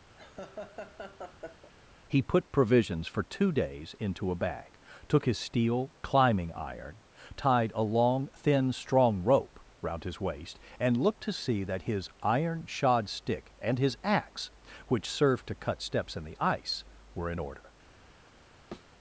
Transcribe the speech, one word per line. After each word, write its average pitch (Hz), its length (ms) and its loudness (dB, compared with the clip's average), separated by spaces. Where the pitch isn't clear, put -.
He 139 140 2
put - 300 0
provisions 107 540 4
for - 160 -4
two 196 300 0
days 78 480 -4
into 98 300 -2
a 90 60 0
bag, - 420 -6
took - 180 2
his 113 120 0
steel 120 540 0
climbing 113 500 4
iron, 67 500 -10
tied 120 380 2
a 110 80 0
long, 120 520 2
thin, 131 380 2
strong 120 500 2
rope 120 380 2
round 82 220 -4
his 90 160 -6
waist, 85 380 -6
and 123 160 2
looked 170 280 0
to 214 80 -4
see 107 320 -2
that 95 180 -4
his 101 260 -4
iron 160 440 0
shod 120 420 2
stick - 500 -6
and 123 200 0
his 131 240 0
axe, - 480 -2
which 120 220 0
served 135 360 2
to - 80 -8
cut - 280 -4
steps - 340 -4
in 85 80 -6
the 80 160 -12
ice, - 440 -2
were 85 160 -4
in 85 100 -4
order. 69 340 -10